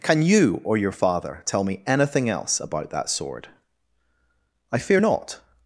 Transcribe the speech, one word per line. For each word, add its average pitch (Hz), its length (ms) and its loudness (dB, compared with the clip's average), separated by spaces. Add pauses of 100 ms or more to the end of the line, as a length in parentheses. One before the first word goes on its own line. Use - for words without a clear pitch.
Can 156 200 2
you 160 420 4
or 110 140 0
your 98 140 0
father 85 560 -2
tell 98 180 -2
me 95 220 -6
anything 139 440 0
else 76 300 -4
about 76 300 -6
that 73 200 -6
sword?" 67 380 -8 (1200)
"I 139 80 -2
fear 190 220 2
not. - 420 0 (240)